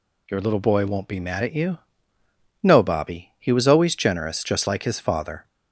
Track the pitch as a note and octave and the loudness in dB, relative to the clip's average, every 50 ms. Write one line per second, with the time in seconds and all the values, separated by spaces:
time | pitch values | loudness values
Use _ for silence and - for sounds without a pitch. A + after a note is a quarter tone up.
0 | _ _ _ _ _ _ G2+ G2 F#2+ A2+ A2 G2+ G2+ A#2 G#2 G2+ G2+ G2 G2+ G2 | _ _ _ _ _ _ -8 -4 -2 -2 -2 0 2 2 2 2 0 -2 -4 -6
1 | F#2+ - G#2 F#2+ F2 F2+ F2+ G2 A#2 - D#3+ D3+ D#3+ F#3 F3 - _ _ _ _ | -6 -8 -8 -8 -6 -6 -4 -4 -6 -4 -4 -4 -4 -4 -6 -8 _ _ _ _
2 | _ _ _ _ _ _ _ _ _ _ _ _ - F#3+ E3+ B2+ F#2 F2+ E2+ D#2 | _ _ _ _ _ _ _ _ _ _ _ _ 4 6 6 6 6 4 -2 -2
3 | D2 - F2 F2 - _ _ _ - C3+ B2 B2 A2+ C#3 C#3+ D#3+ E3+ E3+ - - | -4 -8 -10 -14 -14 _ _ _ -2 0 0 2 4 6 6 6 4 0 -2 0
4 | - A2 F#2 F2 D#2+ D#2+ D#2+ - - - G2+ - - G2 G2+ G2 - - - - | 0 0 0 0 -6 -8 -8 -8 -6 -4 -4 -4 -2 -4 -4 -4 -4 -6 -6 -4
5 | - - F2 D#2 D#2 - D#2 D#2+ _ _ _ _ _ _ | -4 -4 -4 -4 -6 -8 -12 -14 _ _ _ _ _ _